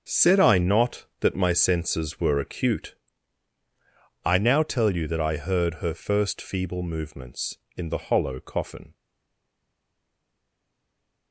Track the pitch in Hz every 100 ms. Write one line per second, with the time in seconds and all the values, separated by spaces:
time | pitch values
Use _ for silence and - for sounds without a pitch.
0 | - - 175 196 151 95 90 104 123 -
1 | - _ 98 - 90 82 - 87 80 -
2 | 78 - 82 71 69 - 127 95 - _
3 | _ _ _ _ _ _ _ _ _ _
4 | _ _ 85 92 110 143 156 123 110 90
5 | 78 80 78 76 78 92 85 - 87 73
6 | - 104 101 - - 95 90 90 87 80
7 | 73 69 64 - - - _ - 82 80
8 | - 113 73 65 - 87 - - 78 _
9 | _ _ _ _ _ _ _ _ _ _
10 | _ _ _ _ _ _ _ _ _ _
11 | _ _ _